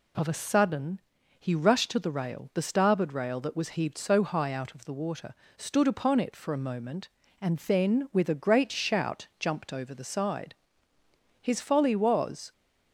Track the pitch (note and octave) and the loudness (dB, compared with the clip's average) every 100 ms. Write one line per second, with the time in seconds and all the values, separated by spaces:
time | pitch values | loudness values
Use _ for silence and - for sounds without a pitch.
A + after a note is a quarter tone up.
0 | _ - D#3+ D#3 - G#3 G3+ D3+ C#3+ G3 | _ -4 -2 -4 2 4 4 0 -6 -8
1 | _ _ _ _ - E3 E3+ B3 - A#3 | _ _ _ _ -2 4 4 4 2 -2
2 | E3+ C#3 B2+ A2+ C3 - - G3 G3 G#3 | -2 -4 -6 -10 -8 -6 -2 2 4 4
3 | E3+ C#3 B2 B2+ C#3+ D#3+ D#3+ - D#3+ - | 0 -2 -4 -4 -4 -4 -4 -2 -4 -4
4 | - G3+ F#3+ E3+ C#3 C3+ C3 - - C#3 | 2 2 2 -2 -2 -4 -8 -12 -12 -8
5 | D#3+ D#3+ - - _ - - C#4 C#4 - | -6 -8 -12 -18 _ -16 -2 2 2 2
6 | B3+ C4+ F3 - - C#3+ C3+ B2 A#2+ E3+ | 2 2 0 -6 -6 -4 -4 -6 -8 -10
7 | - _ _ _ F#3 E3 - F#3+ F#3+ A#3+ | -12 _ _ _ -2 -2 2 2 4 2
8 | C#4 F#3+ E3+ D3+ - A#3 B3 - - G3+ | 2 0 2 0 4 4 4 -2 0 0
9 | - - - _ E3+ D3+ - C3+ B2+ C3+ | -2 -6 -14 _ -4 -4 -6 -8 -8 -10
10 | C3 - G3+ C#3+ - - _ _ _ _ | -8 -4 -2 -4 -10 -18 _ _ _ _
11 | _ _ _ _ - A#3+ - C#4+ C#4+ G#3 | _ _ _ _ -2 -2 2 4 4 4
12 | G#3+ G3+ - C#3+ - _ _ _ _ | 2 2 0 -6 -16 _ _ _ _